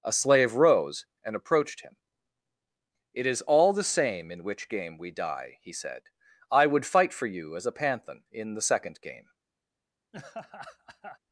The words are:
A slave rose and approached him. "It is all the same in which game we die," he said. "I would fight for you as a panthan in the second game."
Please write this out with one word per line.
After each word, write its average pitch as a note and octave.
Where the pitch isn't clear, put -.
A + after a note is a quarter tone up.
A A2
slave B2+
rose A2+
and G#2+
approached D3
him. -
"It B2+
is B2+
all D#3+
the G3+
same F#2+
in F2
which G2
game E2+
we F2
die," D2+
he F2+
said. -
"I C#3
would C#3+
fight F#3
for -
you E2
as F#2
a A#2+
panthan B2+
in A2
the G#2+
second G2
game." B1